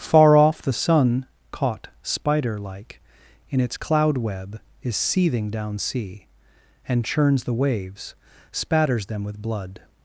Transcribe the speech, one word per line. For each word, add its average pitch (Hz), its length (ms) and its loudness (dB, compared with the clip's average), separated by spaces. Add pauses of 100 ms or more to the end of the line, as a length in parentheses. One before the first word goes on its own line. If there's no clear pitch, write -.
Far 156 340 8
off, 151 280 6
the 131 100 -2
sun, 131 520 2 (260)
caught - 360 -6 (160)
spider 131 560 -2
like 98 420 -12 (500)
In 131 100 0
its 123 160 -2
cloud 151 440 0
web, 101 420 -6 (220)
is 120 120 -4
seething 123 560 0
down 107 280 -4
sea 104 480 -8 (600)
And 120 180 0
churns 143 380 2
the 123 120 -4
waves, 110 600 -4 (380)
spatters 139 540 -2
them 104 180 -6
with 101 160 -10
blood. 101 400 -8 (240)